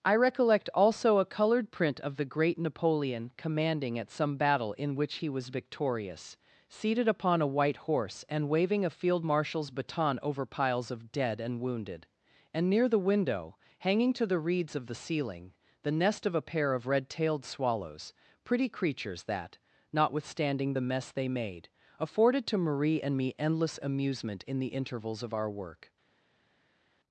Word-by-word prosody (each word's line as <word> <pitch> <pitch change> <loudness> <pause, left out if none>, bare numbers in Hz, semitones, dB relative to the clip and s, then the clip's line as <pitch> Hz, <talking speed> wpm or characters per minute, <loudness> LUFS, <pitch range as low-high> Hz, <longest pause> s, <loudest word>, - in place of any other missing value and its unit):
I 195 +3 +6
recollect 240 -3 +5
also 215 +1 +6
a 190 - +4
coloured 215 +3 +2
print 155 -7 0
of 140 -1 -6
the 150 - -1
great 160 +5 +1
Napoleon 150 -7 0
commanding 155 -6 -1
at 110 - -8
some 145 -2 -1
battle 140 -7 +2
in 145 +3 -3
which 150 +1 -1
he 160 - -3
was 130 -2 -6
victorious, 125 -6 -5 0.3
seated 225 +2 0
upon 180 -5 +3
a 145 -3 +1
white 145 0 +3
horse 155 - -2
and 150 -1 -2
waving 185 +6 +3
a 175 - +1
field 180 +3 0
marshal's 150 -1 0
baton 135 +1 -1
over 140 -1 -2
piles 125 -2 -1
of 115 -2 -9
dead 125 -5 -1
and 120 +1 -4
wounded; 110 -10 -5 0.4
and 165 +3 +1
near 225 +7 +5
the 225 - +5
window, 190 - +1 0.2
hanging 215 +7 +3
to 240 -2 0
the 185 -5 +1
reeds 170 -1 -1
of 130 -5 -5
the 120 - -7
ceiling, 110 - -5 0.3
the 145 - -1
nest 190 +8 +2
of 205 - +1
a 160 - +2
pair 150 -5 0
of 125 -1 -3
red 135 -1 +1
tailed 155 -4 -1
swallows, 115 - -3 0.3
pretty 245 +1 +1
creatures 115 - -4
that, - - -6 0.3
notwithstanding 145 -2 0
the 130 -2 -1
mess 130 +1 -3
they 135 -1 -3
made, 115 -9 -5 0.3
afforded 225 - +3
to 215 - +1
Marie 155 -2 +1
and 140 0 -1
me 130 -1 -1
endless 160 +1 0
amusement 135 -8 -3
in 135 +1 -3
the 130 - -1
intervals 120 -4 -5
of 120 -1 -7
our 110 -1 -2
work. 95 -6 -11
145 Hz, 170 wpm, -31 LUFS, 125-170 Hz, 0.4 s, I